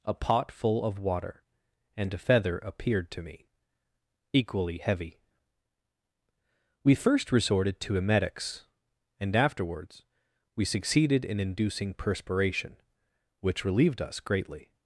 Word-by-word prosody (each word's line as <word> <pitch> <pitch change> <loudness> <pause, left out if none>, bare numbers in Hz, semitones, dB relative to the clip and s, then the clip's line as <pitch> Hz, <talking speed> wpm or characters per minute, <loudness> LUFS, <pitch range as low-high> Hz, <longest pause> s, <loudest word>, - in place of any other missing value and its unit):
A - - -2
pot - - 0
full 110 0 0
of 110 -3 -2
water 95 -2 -4 0.5
and 100 -2 -4
a - - -4
feather 100 -9 +3
appeared 95 -3 -3
to - - -9
me 80 -1 -16 0.9
equally 95 -10 +1
heavy. 85 -3 -3 1.6
We 140 0 +8
first 255 - +2
resorted 100 -5 +3
to 100 - -1
emetics, 100 +1 0 0.5
and 100 +1 -3
afterwards 110 -9 0 0.5
we - - 0
succeeded 145 -4 +3
in 105 -4 -4
inducing 100 0 -2
perspiration, 95 -1 -2 0.6
which 95 0 -2
relieved 125 - +3
us - - -6
greatly. - - -4
100 Hz, 115 wpm, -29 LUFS, 95-115 Hz, 1.6 s, We